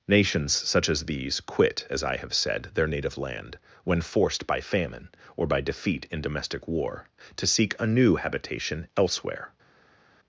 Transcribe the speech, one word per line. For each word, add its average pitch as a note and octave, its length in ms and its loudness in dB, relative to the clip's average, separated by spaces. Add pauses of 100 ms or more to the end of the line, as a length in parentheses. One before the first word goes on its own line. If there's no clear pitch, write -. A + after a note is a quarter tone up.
Nations F#2 460 4
such - 360 2
as D2+ 160 0
these, C2+ 340 -4
quit, - 520 0
as C#2 120 -2
I C2 140 -2
have - 160 -8
said, - 420 -2
their D#2+ 120 2
native C#2+ 320 -4
land, A#1+ 400 -8 (260)
when F2 160 2
forced - 460 2
by C2+ 140 0
famine, C2 480 -4 (280)
or E2 100 0
by C#2+ 140 2
defeat C#2 500 -2
in D#2+ 100 -4
domestic D2+ 460 -6
war, D#2+ 420 -4 (280)
to - 100 -2
seek - 320 2
a A#2 80 0
new A2 300 6
habitation - 680 -6 (100)
elsewhere. - 560 0 (760)